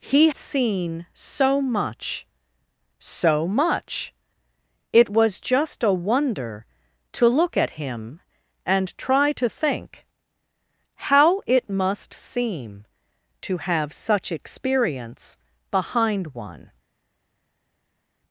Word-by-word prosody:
He 300 +4 +5
seen 180 - -2
so 275 0 +1
much, 210 - -2 0.7
so 160 -1 +1
much! 285 - 0 0.8
It 235 -1 +8
was 220 -1 +3
just 260 -1 0
a 200 - +4
wonder 185 - -1 0.5
to 235 - +5
look 325 +8 +1
at - - 0
him 125 +1 -7 0.5
and 190 0 0
try 280 +2 +3
to 245 -4 -1
think 300 +6 -4 0.9
how 310 +8 +5
it 255 -4 +2
must 195 +1 -2
seem 130 - -4 0.6
to 185 -2 -3
have 155 -2 -1
such 205 -4 0
experience 160 - -3 0.3
behind 195 - 0
one. 100 - -12
205 Hz, 95 wpm, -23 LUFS, 160-260 Hz, 0.9 s, It